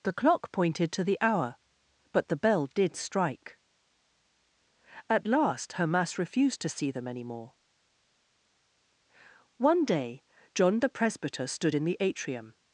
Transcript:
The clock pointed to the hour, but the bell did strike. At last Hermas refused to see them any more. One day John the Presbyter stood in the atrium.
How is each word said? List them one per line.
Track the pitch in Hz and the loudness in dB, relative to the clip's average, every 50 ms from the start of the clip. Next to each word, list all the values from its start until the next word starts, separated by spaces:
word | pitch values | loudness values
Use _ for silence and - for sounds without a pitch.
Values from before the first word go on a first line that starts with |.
| - | -4
The | 202 180 | -4 -4
clock | - 233 302 349 - - - | 2 4 4 4 2 0 -8
pointed | - 196 180 170 151 - 175 160 - | -2 0 0 0 2 0 -2 -2 0
to | - 180 | -2 0
the | 190 196 - | 0 0 2
hour, | 220 226 226 185 139 120 120 _ _ _ _ _ _ _ _ _ _ _ | 2 2 2 2 0 -2 -4 _ _ _ _ _ _ _ _ _ _ _
but | - 175 - | 0 0 2
the | - 175 | 2 -4
bell | 147 - 220 220 175 143 | 2 2 2 4 4 0
did | 135 _ - 196 170 - | -2 _ 0 0 0 0
strike. | - - - - 202 180 156 120 _ _ - - _ _ _ _ _ _ _ _ _ _ _ _ _ _ _ _ _ _ _ _ _ _ _ _ _ _ - - - - _ | -6 -12 -6 -2 -2 0 -2 -2 _ _ -20 -20 _ _ _ _ _ _ _ _ _ _ _ _ _ _ _ _ _ _ _ _ _ _ _ _ _ _ -20 -20 -20 -2 _
At | 226 208 - | 0 0 2
last | 208 240 302 302 190 127 127 - - - | 2 2 2 2 2 0 -4 -8 -10 -4
Hermas | - 175 156 170 180 175 - - | -2 0 2 2 2 0 0 -2
refused | - 175 - - 254 277 269 - - | -6 -6 -2 2 2 2 2 0 -2
to | - 165 | -6 -8
see | - - 156 139 | -4 -2 -4 -4
them | 131 127 123 | -4 -4 -8
any | 127 123 123 120 | -8 -8 -8 -8
more. | 120 117 117 113 - _ _ _ _ _ _ _ _ _ _ _ _ _ _ _ _ _ _ _ _ _ _ _ _ _ _ _ _ _ _ _ _ _ - - - - - _ _ _ | -10 -10 -12 -12 -16 _ _ _ _ _ _ _ _ _ _ _ _ _ _ _ _ _ _ _ _ _ _ _ _ _ _ _ _ _ _ _ _ _ -20 -20 -20 -20 -20 _ _ _
One | _ 233 285 339 359 311 | _ 4 4 4 4 4
day | - 185 151 127 117 120 139 _ _ _ _ - _ _ | 2 2 0 0 -4 -10 -14 _ _ _ _ -20 _ _
John | - 185 180 208 233 | 4 4 4 4 2
the | 277 254 | 0 -2
Presbyter | _ - 226 220 - - - - - - 127 | _ 0 -2 -2 -2 -4 -8 -8 -6 -6 -6
stood | - - - - 160 147 | -6 -6 -2 0 0 2
in | 147 151 | 2 0
the | 165 185 - | 0 -2 0
atrium. | 196 190 - - - - 131 117 110 110 110 _ _ _ | -2 -2 -2 -4 -8 -8 -8 -8 -10 -16 _ _ _ _